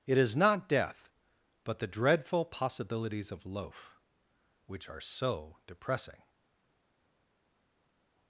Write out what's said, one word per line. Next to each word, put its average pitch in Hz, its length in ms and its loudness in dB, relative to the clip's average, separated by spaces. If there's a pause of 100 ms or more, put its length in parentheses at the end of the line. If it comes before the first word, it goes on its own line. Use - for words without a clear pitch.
It 131 120 4
is 120 180 4
not 196 340 4
death 110 400 0 (540)
but - 160 -4
the 113 80 -2
dreadful 143 580 2
possibilities 113 840 -4
of 90 140 -12
loaf - 520 -10 (680)
which 95 240 -10
are 80 120 -10
so 80 560 -4 (100)
depressing. - 560 -6 (2000)